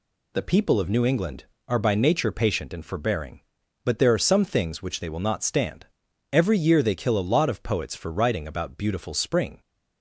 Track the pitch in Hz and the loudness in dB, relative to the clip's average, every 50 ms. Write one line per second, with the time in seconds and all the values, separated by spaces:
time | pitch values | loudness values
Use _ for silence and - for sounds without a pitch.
0 | _ _ _ _ _ _ _ 98 98 - - 202 208 - 135 104 90 87 104 120 | _ _ _ _ _ _ _ -6 -2 2 2 2 4 2 2 2 2 0 0 2
1 | 120 123 135 113 92 78 64 - - _ _ _ _ - 123 113 98 110 101 104 | 2 2 0 0 -2 -6 -8 -10 -16 _ _ _ _ -2 -2 2 2 2 2 4
2 | 117 151 175 - - 110 - - 117 110 - - 73 64 87 82 76 - 98 80 | 4 2 2 2 -2 -4 0 0 0 0 0 -2 -6 -6 -8 -10 -8 -8 -8 -4
3 | 73 107 101 80 73 64 50 - _ _ _ _ _ _ _ _ _ 123 113 - | -2 -2 -2 -2 -4 -8 -12 -20 _ _ _ _ _ _ _ _ _ -4 0 4
4 | 139 123 113 101 - - 185 208 202 - - 127 90 82 78 - - 92 - - | 4 4 4 4 2 2 2 2 2 0 0 -2 -2 -2 -6 -8 -8 -8 -8 -6
5 | 90 80 78 85 95 107 104 - - - - 151 120 80 - - - _ _ _ | -8 -6 -6 -2 -2 -2 -2 -2 -6 -2 -2 -2 -2 -2 -8 -14 -20 _ _ _
6 | _ _ _ _ _ _ - 151 170 196 220 190 151 156 165 156 120 110 95 - | _ _ _ _ _ _ 2 2 4 4 2 2 4 4 4 4 4 2 0 0
7 | - 127 113 101 92 90 110 135 156 147 107 - _ - 104 87 73 - - - | 0 0 0 0 0 2 2 2 2 2 -2 -6 _ -2 -2 -2 -2 -6 -10 -10
8 | - 82 80 90 113 123 110 85 73 78 76 85 82 65 65 - 98 104 98 87 | -8 -6 0 0 0 0 0 -2 -6 -6 -6 -6 -6 -6 -6 -4 -4 -2 -2 -4
9 | - - 78 - - - - 175 135 - - - _ _ _ _ _ _ _ _ | -8 -6 -6 -6 -4 0 0 -2 -2 -2 -8 -18 _ _ _ _ _ _ _ _